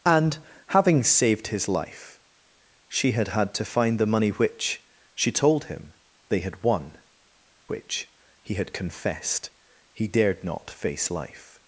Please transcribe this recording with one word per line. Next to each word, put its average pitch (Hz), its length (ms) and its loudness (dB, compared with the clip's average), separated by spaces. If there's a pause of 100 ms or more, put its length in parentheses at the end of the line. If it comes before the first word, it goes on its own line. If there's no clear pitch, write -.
And, 160 340 4 (280)
having 180 360 4
saved - 440 2
his 104 200 -4
life, - 520 -6 (680)
she - 240 0
had 110 180 0
had 104 240 0
to 107 120 -6
find 113 340 0
the 107 80 2
money 110 220 2
which, - 540 -2 (300)
she - 180 -2
told 147 340 2
him, - 280 -12 (360)
they 98 100 0
had 92 240 -8
won, 85 340 0 (720)
which - 440 -10 (320)
he 107 100 -6
had 95 200 -4
confessed - 760 -6 (420)
he 110 160 -4
dared 101 360 2
not 80 260 -8
face - 400 -6
life. - 580 -10